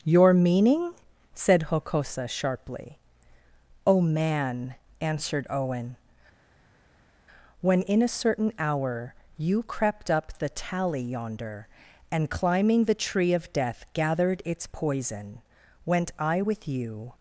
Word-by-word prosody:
"Your 175 +3 +8
meaning?" 210 - +5 0.4
said 180 -4 +5
Hokosa 150 -5 -2
sharply. 130 0 -6 0.9
"O 190 -1 +6
man!" 145 -6 -1 0.2
answered 155 -3 -2
Owen, 125 -3 -4 1.6
"when 185 0 +4
in 205 +4 +3
a 245 - +2
certain 220 -2 0
hour 135 -5 -3 0.2
you 185 +9 0
crept 210 -4 -2
up 155 -1 0
the 150 - -2
tally 180 -3 -4
yonder, 115 -3 -8 0.4
and 160 -3 0
climbing 205 +6 +3
the 220 -1 +3
Tree 180 -3 +1
of 175 0 -2
Death 125 -5 -3
gathered 170 +3 +1
its 170 0 -5
poison, 120 -7 -5 0.4
went 175 0 +1
I 160 +4 +1
with 215 -1 -2
you? 120 -3 -7
160 Hz, 115 wpm, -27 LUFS, 130-185 Hz, 1.6 s, Your